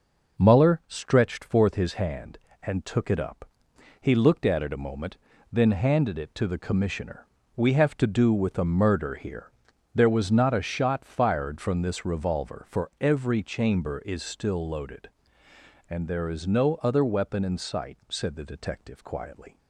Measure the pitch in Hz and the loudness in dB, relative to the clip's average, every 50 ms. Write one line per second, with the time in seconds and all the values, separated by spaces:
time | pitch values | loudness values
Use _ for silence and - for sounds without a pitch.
0 | _ _ _ _ _ _ _ - 92 104 117 131 151 170 170 - _ _ - - | _ _ _ _ _ _ _ 4 6 8 8 8 8 6 4 0 _ _ -16 -16
1 | - - - 131 117 - - - - _ - - 107 98 - 104 90 85 - - | -4 2 4 4 4 2 -2 -16 -10 _ 2 4 4 4 2 0 -2 -2 -2 -4
2 | 95 85 71 - - - - - _ _ _ _ - - 95 92 - - - 117 | -4 -4 -4 -8 -12 -16 -20 -20 _ _ _ _ -8 -6 -6 -6 -6 -4 -4 -4
3 | - - 101 80 69 - - _ - _ _ _ _ _ _ _ - - _ _ | -2 0 -2 -2 -2 -8 -10 _ -20 _ _ _ _ _ _ _ -20 -20 _ _
4 | - 139 127 113 113 147 170 _ - 107 87 78 76 73 71 69 69 67 67 69 | 0 2 2 4 4 4 2 _ 0 0 0 0 -2 -4 -6 -8 -8 -10 -8 -8
5 | 78 95 - _ _ _ _ _ _ _ - 113 117 110 101 85 107 135 143 156 | -10 -10 -10 _ _ _ _ _ _ _ 0 2 4 4 4 2 2 2 2 2
6 | 147 113 87 78 76 - _ - 117 92 90 85 - - 104 95 101 95 - - | 0 -2 -4 -6 -8 -10 _ -4 -2 -2 -2 -6 -4 -2 0 0 0 -2 -4 -8
7 | - - - - - _ _ _ _ _ _ - 117 127 131 151 156 143 - - | -12 -14 -16 -20 -20 _ _ _ _ _ _ 0 0 2 4 4 2 2 2 0
8 | 135 110 92 120 120 117 110 101 95 92 - - 87 85 85 92 104 107 104 82 | 0 0 4 4 4 4 4 2 0 0 0 -2 0 2 2 4 4 4 4 2
9 | 73 69 65 - - - - - - - _ _ _ _ _ _ _ _ _ 120 | -2 -6 -8 -10 -12 -12 -12 -14 -16 -18 _ _ _ _ _ _ _ _ _ 4
10 | 120 113 110 113 101 90 113 117 123 135 123 101 78 - - - 135 127 135 135 | 4 4 4 2 2 2 4 4 4 4 0 -2 -4 -4 -4 -2 -2 -2 -2 -4
11 | _ - - - 123 113 90 73 69 71 76 78 - 104 90 87 87 90 90 - | _ -10 -2 0 0 2 2 -2 -4 -8 -10 -6 -4 -2 -2 0 -2 -2 -4 -4
12 | - 90 85 80 76 87 80 73 71 - 67 - - _ - 101 85 - _ _ | -4 -4 -4 -2 -2 -2 -2 -2 -6 -8 -12 -18 -18 _ -6 -6 -6 -6 _ _
13 | - 143 151 139 127 123 120 110 95 - - - 117 113 104 92 78 76 71 69 | 0 0 0 0 0 -2 -2 -2 -2 -6 -4 -2 0 2 2 0 0 -4 -6 -6
14 | - 104 92 85 - - - _ - 104 95 87 82 80 78 76 71 65 - - | -6 -8 -8 -8 -8 -12 -10 _ -4 -2 -2 -2 -4 -4 -6 -6 -8 -10 -14 -18
15 | - - _ _ _ _ _ _ _ _ - - - - _ _ _ _ 85 85 | -20 -20 _ _ _ _ _ _ _ _ -20 -20 -20 -20 _ _ _ _ -6 -6
16 | 85 78 87 85 85 82 82 78 82 92 101 120 135 147 160 - - 123 127 143 | -4 -4 -4 -4 -4 -4 -6 -4 -2 0 2 2 2 2 0 0 -2 0 2 2
17 | 143 123 101 98 98 _ - 101 95 92 90 87 - - - 90 - 67 67 _ | 0 2 0 -2 -2 _ -4 -4 -2 -2 -2 -4 -6 -8 -8 -8 -8 -8 -16 _
18 | _ _ - - - 90 73 78 73 65 - - - - 71 _ _ - - _ | _ _ -10 -6 -6 -6 -6 -8 -12 -12 -14 -10 -8 -10 -10 _ _ -20 -20 _
19 | _ - - 67 60 - - - - - _ _ _ | _ -10 -10 -10 -10 -12 -16 -20 -20 -20 _ _ _